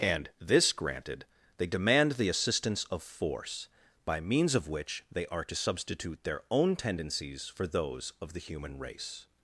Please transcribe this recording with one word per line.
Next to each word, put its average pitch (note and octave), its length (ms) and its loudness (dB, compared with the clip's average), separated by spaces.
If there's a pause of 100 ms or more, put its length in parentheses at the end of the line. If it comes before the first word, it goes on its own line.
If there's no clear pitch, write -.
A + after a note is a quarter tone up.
And, E2 280 2 (100)
this A2+ 340 6
granted, C2+ 520 -6 (320)
they F2+ 100 0
demand A#2+ 460 4
the A#2+ 140 2
assistance G#2+ 580 0
of - 180 -4
force, - 640 -6 (360)
by D#2 160 0
means C3+ 360 2
of D2+ 120 2
which D2+ 440 -6
they F2 160 -2
are E2 180 -4
to - 100 -8
substitute - 680 -4
their D#2 260 -2
own F3 280 4
tendencies D2+ 760 -4
for F#2 140 -2
those C#2+ 540 -2
of D#2+ 100 -10
the E2+ 80 -8
human D2 400 -8
race. - 480 -12 (160)